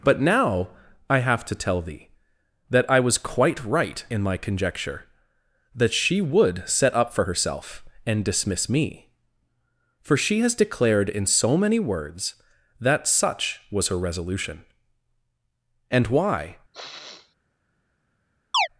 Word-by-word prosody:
But - - +4
now 90 0 +2 0.4
I 135 0 +5
have 120 -2 0
to - - -6
tell 90 -4 -2
thee, 75 -3 -15 0.6
that 125 0 +3
I 130 -1 +6
was 125 -2 +3
quite - - 0
right - - -2
in 110 -3 -3
my 95 -2 -2
conjecture, 95 -3 -5 0.7
that 115 -2 +2
she 180 +4 +2
would 95 - +2
set 135 -2 +4
up 120 0 +1
for - - 0
herself, 90 -4 -4 0.2
and 105 -2 -1
dismiss - - -1
me: - - -3 0.9
for 150 - +1
she 210 - +1
has 240 0 +2
declared 115 - +2
in 105 -2 -4
so 110 +8 +5
many 210 +4 +2
words 85 - -5 0.4
that - - +1
such - - +2
was - - 0
her 90 - -2
resolution: 90 +2 -6 1.3
And 125 -1 +3
why? 150 - -1
110 Hz, 130 wpm, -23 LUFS, 95-135 Hz, 1.3 s, I